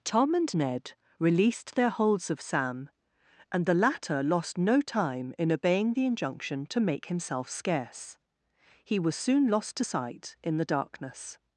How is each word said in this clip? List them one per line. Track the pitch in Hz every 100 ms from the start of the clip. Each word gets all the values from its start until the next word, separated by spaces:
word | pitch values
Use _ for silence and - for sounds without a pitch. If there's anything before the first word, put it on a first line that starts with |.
Tom | - 220 277
and | 349 330
Ned | 170 139 127 - - _ _
released | 165 170 220 - - -
their | 247
holds | 202 214 208 -
of | 156
Sam, | - 156 131 127 139 _ _ _ _ _ -
and | 180 175
the |
latter | 175 233 - - 143
lost | 139 175 160 -
no | 185 269
time | 277 220 160 127 127 -
in | 165
obeying | 160 180 185 226
the | 233 262
injunction | 233 135 123 - 139 143
to | 240
make | 202 139 -
himself | 175 - 131 127
scarce. | - - 156 117 - - - _ _ _ _ _ _
He | _ 202
was | 165 -
soon | - 277 262
lost | 208 - -
to |
sight | 254 - 123 - - -
in | 170 160
the |
darkness. | 160 147 - - 135 - - - _